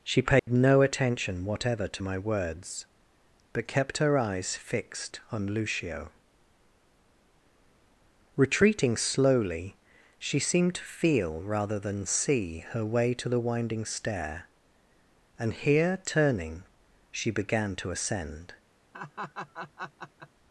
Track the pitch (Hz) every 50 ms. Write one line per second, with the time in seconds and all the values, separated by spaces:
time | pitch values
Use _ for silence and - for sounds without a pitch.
0 | _ - - - - - 147 127 - - 123 123 127 135 139 139 139 135 - -
1 | 135 123 120 120 - - 92 90 90 104 107 - - 123 120 104 98 85 - -
2 | 98 95 95 95 98 110 110 101 90 82 80 87 92 - - - - _ _ _
3 | _ _ _ _ _ _ _ _ _ _ _ 120 113 - - 139 135 - - -
4 | 156 147 143 139 117 104 95 92 92 - - - - - - 110 - - - -
5 | - - - - - - - 107 98 101 104 110 107 107 - - - 87 80 73
6 | 76 78 _ _ _ _ _ _ _ _ _ _ _ _ _ _ _ _ _ _
7 | _ _ _ _ _ _ _ _ _ _ _ _ _ _ _ _ _ _ _ _
8 | _ _ _ _ _ _ _ - 135 - - - 196 214 208 - - 123 110 -
9 | - - - - 135 135 131 123 107 90 82 82 90 101 - _ _ _ _ -
10 | _ _ _ _ - - - 143 - - - 180 175 180 175 - - - - -
11 | - 165 151 117 90 80 78 80 92 104 107 107 104 101 107 101 98 104 98 101
12 | 95 - - - - - 143 123 98 82 82 82 - - - 120 110 107 113 120
13 | 120 123 123 - - 123 123 120 117 120 120 120 117 113 113 110 110 - - -
14 | - 123 107 90 78 76 80 85 - _ _ _ _ _ _ _ _ _ _ _
15 | _ _ _ _ _ _ _ - 120 113 - - - 147 143 151 165 180 185 185
16 | - - - 156 151 143 123 95 82 78 80 87 92 _ _ _ _ _ _ _
17 | _ _ - - - 117 101 110 98 - 117 110 107 101 95 - - 95 85 -
18 | - - 117 98 80 76 76 80 87 - - _ _ _ _ _ _ _ _ -
19 | 196 147 _ 208 202 151 _ 202 160 147 _ 160 180 - _ - 185 151 _ _
20 | 170 151 _ _ 156 _ _ _ _ _